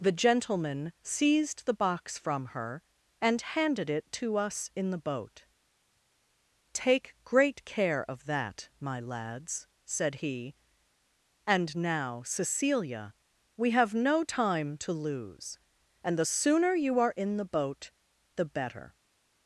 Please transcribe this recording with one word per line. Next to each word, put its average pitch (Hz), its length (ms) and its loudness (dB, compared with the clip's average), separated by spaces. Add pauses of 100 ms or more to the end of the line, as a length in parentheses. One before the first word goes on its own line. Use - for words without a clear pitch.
The 190 100 4
gentleman 170 800 2 (100)
seized 294 640 2
the 247 80 0
box 185 420 -2
from 139 300 -2 (100)
her, 120 240 -6 (400)
and 233 180 2
handed 285 480 0
it 196 260 -2
to 220 220 -4
us 208 400 -2
in 190 140 -2
the 185 80 -2
boat. 135 480 -6 (1300)
"Take - 500 0
great 269 420 4
care 165 440 2
of 131 160 -10
that, 139 440 -4 (100)
my 135 200 -6
lads," 120 680 -8 (180)
said 147 300 -2
he; 127 400 -6 (880)
"and 175 300 2
now, 151 480 -2
Cecilia, 156 920 -2 (420)
we 233 160 2
have 226 220 4
no 277 300 2
time 170 560 0
to - 120 -4
lose; 143 680 -6 (440)
and 170 140 0
the 160 80 2
sooner 330 480 2
you 277 240 2
are 240 140 4
in 202 260 -2
the 208 80 -2
boat, 143 460 -4 (460)
the 180 80 0
better." 127 500 -6 (520)